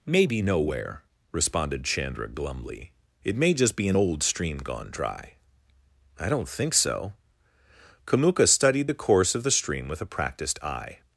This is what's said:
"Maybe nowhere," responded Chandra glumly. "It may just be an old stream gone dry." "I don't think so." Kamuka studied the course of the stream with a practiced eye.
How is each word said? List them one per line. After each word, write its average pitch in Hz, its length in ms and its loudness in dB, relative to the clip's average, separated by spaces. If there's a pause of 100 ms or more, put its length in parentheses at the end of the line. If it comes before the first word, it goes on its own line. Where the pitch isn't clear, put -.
"Maybe 151 360 4
nowhere," 76 640 0 (280)
responded 76 520 -2
Chandra 64 440 -4
glumly. 62 680 -8 (300)
"It 98 120 -2
may 165 180 4
just 127 220 4
be 101 120 0
an 95 100 4
old 87 280 2
stream 78 360 -2
gone 58 320 -8
dry." 50 440 -6 (840)
"I 92 100 -4
don't 131 200 0
think 151 240 -4
so." 65 400 0 (920)
Kamuka 139 420 4
studied 139 400 4
the 156 80 -2
course 92 420 4
of 120 80 -4
the 135 80 0
stream 67 360 -2
with 78 140 -6
a - 40 -6
practiced - 580 -6
eye. 64 360 -10 (160)